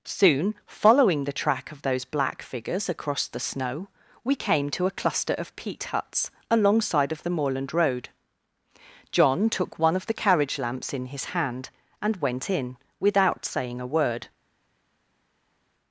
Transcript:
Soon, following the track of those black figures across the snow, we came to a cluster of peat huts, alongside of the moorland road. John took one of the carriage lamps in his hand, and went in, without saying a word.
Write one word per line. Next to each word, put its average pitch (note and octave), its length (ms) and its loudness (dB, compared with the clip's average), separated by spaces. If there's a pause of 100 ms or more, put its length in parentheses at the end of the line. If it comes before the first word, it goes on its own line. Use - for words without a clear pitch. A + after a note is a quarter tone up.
Soon, F3 520 2 (100)
following G#3 580 4
the C3+ 100 -4
track - 380 -2
of C#3 120 -16
those C3 220 0
black - 360 -4
figures C3 480 -4
across - 380 -4
the - 120 -8
snow, C3+ 480 -4 (360)
we C4+ 120 2
came D3 360 0
to F3+ 160 0
a F#3 40 0
cluster - 420 -2
of - 220 -8
peat - 300 -8
huts, - 460 -6 (180)
alongside G3+ 640 2
of D#3 120 -6
the F3 60 -4
moorland C#3 440 -2
road. C#3 360 0 (1000)
John D#3+ 380 4
took - 280 -4
one D#3+ 180 4
of F#3 100 -2
the - 80 -4
carriage E3 440 2
lamps B2+ 360 -4
in B2+ 140 -6
his C3 180 -10
hand, C3 440 -4 (320)
and G#3 160 -2
went B2+ 320 -2
in, B2+ 280 -4 (220)
without G3 460 2
saying B2 340 -4
a B2+ 60 -6
word. B2+ 420 0 (1600)